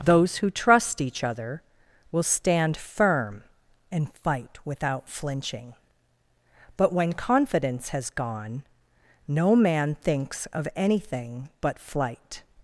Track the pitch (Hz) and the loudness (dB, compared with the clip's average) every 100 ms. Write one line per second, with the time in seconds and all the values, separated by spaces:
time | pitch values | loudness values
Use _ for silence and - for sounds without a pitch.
0 | 175 170 180 - 202 - - 233 - - | 6 6 6 0 -4 0 4 4 4 -4
1 | 131 - 123 117 113 147 _ _ _ _ | -6 -4 -6 -6 -8 -10 _ _ _ _
2 | _ 165 170 - 185 170 160 151 - - | _ -2 0 0 2 2 2 -2 -8 2
3 | 208 151 107 104 _ _ _ _ _ 175 | 4 4 -2 -8 _ _ _ _ _ -4
4 | 147 - 170 135 120 - 147 143 147 131 | -4 -4 -4 -4 -6 -12 -10 -4 -4 -4
5 | - - 147 135 - 110 120 120 _ _ | -8 -10 -6 -6 -8 -12 -14 -20 _ _
6 | _ _ _ _ _ _ - - 190 180 | _ _ _ _ _ _ -20 0 2 2
7 | 170 170 - 254 285 170 135 123 - 139 | 0 -2 2 2 4 0 -2 -6 -6 -8
8 | 123 - 120 110 107 123 - _ _ _ | -6 -6 -6 -6 -8 -10 -12 _ _ _
9 | _ _ - 147 180 240 202 156 147 147 | _ _ -4 2 4 6 4 2 -2 -2
10 | - 143 135 - - 127 123 - 196 214 | 0 0 -2 -8 -8 -6 -6 -2 0 0
11 | - 127 117 120 139 _ 147 - - 143 | -2 -10 -8 -12 -14 _ -4 -4 -6 -4
12 | 127 120 _ - _ - | -4 -6 _ -18 _ -20